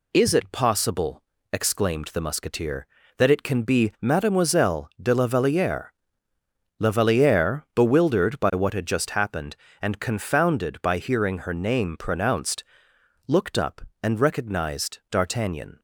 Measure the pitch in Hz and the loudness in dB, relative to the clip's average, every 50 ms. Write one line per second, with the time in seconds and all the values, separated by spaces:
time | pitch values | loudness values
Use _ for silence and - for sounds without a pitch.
0 | _ _ - 165 233 - 175 135 - - - - 127 117 107 - - 120 87 90 | _ _ 2 2 2 4 2 0 0 -2 -4 0 2 2 2 2 -2 -2 -2 -2
1 | 82 73 - - _ _ _ _ _ _ - 95 - - - - 104 92 82 76 | -4 -4 -6 -10 _ _ _ _ _ _ -8 -4 -4 -4 -2 0 0 0 0 -4
2 | 76 - - 85 82 76 - - - 80 - - 85 76 71 67 - _ _ _ | -8 -6 -6 -6 -4 -4 -6 -6 -8 -10 -8 -6 -6 -6 -6 -8 -10 _ _ _
3 | _ _ _ - 123 135 147 - _ - 139 123 113 117 131 123 113 104 - _ | _ _ _ 0 4 4 4 2 _ -2 -2 -2 0 2 2 2 2 2 0 _
4 | - 117 147 190 196 214 196 185 175 151 - 170 127 98 82 76 76 - _ - | 0 0 0 2 2 2 2 2 2 2 4 4 4 2 0 -2 -6 -12 _ -6
5 | 92 120 123 123 127 117 127 127 127 139 147 180 185 117 76 64 - - _ _ | 0 0 2 2 2 2 2 2 2 2 0 0 -2 -2 -4 -6 -8 -14 _ _
6 | _ _ _ _ _ _ _ _ _ _ _ _ _ _ _ _ 101 110 98 117 | _ _ _ _ _ _ _ _ _ _ _ _ _ _ _ _ 0 0 2 4
7 | 113 113 113 120 143 147 113 87 80 90 123 151 _ _ _ 120 120 113 127 160 | 4 4 6 6 6 6 6 4 2 2 -2 -4 _ _ _ 4 4 6 6 4
8 | 175 165 123 95 85 110 - - - 98 92 92 95 95 107 101 87 - 98 85 | 4 4 4 2 2 2 0 0 0 0 0 0 -2 -2 -2 -4 -4 -4 -4 -4
9 | - - - 104 104 101 - 82 73 73 - _ _ _ _ _ - 104 101 - | -4 -4 -2 -2 -2 -2 -4 -10 -10 -10 -14 _ _ _ _ _ -6 -6 -4 -4
10 | - - 110 98 - - - 143 165 175 160 110 90 76 71 - - 87 90 87 | -4 -4 -4 -4 -4 0 0 2 2 2 0 -2 -4 -6 -8 -4 -2 -2 -2 -2
11 | - - 127 117 104 95 95 87 - 92 87 85 90 107 127 131 101 85 80 _ | -2 -2 -2 0 0 -2 -2 -4 -6 -6 -6 -4 -2 -2 -2 -2 -2 -4 -6 _
12 | - - 87 82 98 123 120 82 65 - - - _ _ _ _ _ _ _ _ | -6 -6 -4 -2 0 -2 -2 -2 -4 -6 -8 -8 _ _ _ _ _ _ _ _
13 | _ _ _ _ _ - 135 185 - - - 110 82 - _ - - - _ _ | _ _ _ _ _ 0 0 0 0 0 -4 -4 -4 -4 _ -12 -20 -20 _ _
14 | - 110 113 104 131 151 151 151 123 110 98 87 80 76 73 71 - - - - | -2 -2 0 2 0 0 0 -2 -8 -4 -4 -4 -4 -4 -4 -6 -8 -8 -10 -14
15 | _ _ - 101 92 - - 120 110 95 85 73 57 50 50 _ | _ _ -2 -2 -2 -2 -2 -4 -4 -4 -6 -6 -10 -14 -16 _